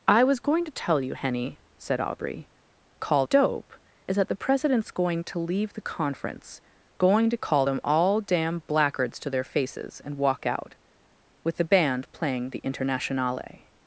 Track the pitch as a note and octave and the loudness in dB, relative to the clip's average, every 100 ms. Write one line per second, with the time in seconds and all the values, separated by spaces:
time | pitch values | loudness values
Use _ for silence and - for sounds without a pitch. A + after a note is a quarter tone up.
0 | - G#3+ C4 C4 - E4 E4+ - - D3+ | 4 4 4 2 2 0 -2 -6 0 0
1 | C3 C3+ C3+ B2 B2+ D3 _ _ - B2+ | 0 -4 -2 -2 -4 -8 _ _ -4 -2
2 | - - C#2+ - D3 _ _ _ _ _ | -2 -4 -6 -8 -12 _ _ _ _ _
3 | - D3 C3+ C#4 A3+ D#2 - - _ _ | 0 2 4 4 4 -2 -10 -20 _ _
4 | - G3 F#3+ G3+ - C4+ D4 B3 - - | -4 -2 0 -2 0 2 2 0 -2 -2
5 | F3+ E3+ E3+ F3 E3 F#3+ G#3+ - - - | 0 0 -4 -4 -2 -2 -4 -6 -10 -4
6 | D3 C#3 - - - - _ _ _ _ | -4 -2 -8 -10 -16 -20 _ _ _ _
7 | F3+ G#3 A3+ A3+ - D3 C3+ C3+ C#3+ D#3 | 4 4 2 0 0 2 2 0 2 2
8 | F#3 G#3 G3+ E3+ D#3+ E3+ - D#3 C#3+ - | 4 2 0 0 0 -4 -2 2 2 0
9 | B2 - C#3+ C3 B2+ D3 C3 - - - | -4 -4 -4 -4 -2 -2 -2 -6 -10 -10
10 | - C#3 C#3 C3 B2 B2+ - - _ _ | -10 0 0 0 -4 -4 -8 -20 _ _
11 | _ _ _ _ E3 - E3+ F#3+ D3+ B2+ | _ _ _ _ -6 -2 2 4 4 0
12 | - - D3+ B2+ B2+ A#2+ C#3 C3+ C3+ C3 | -6 -6 -4 -2 -4 -6 -6 -4 -2 -2
13 | - C3+ B2+ B2+ - - _ _ | -2 -2 -2 -4 -8 -16 _ _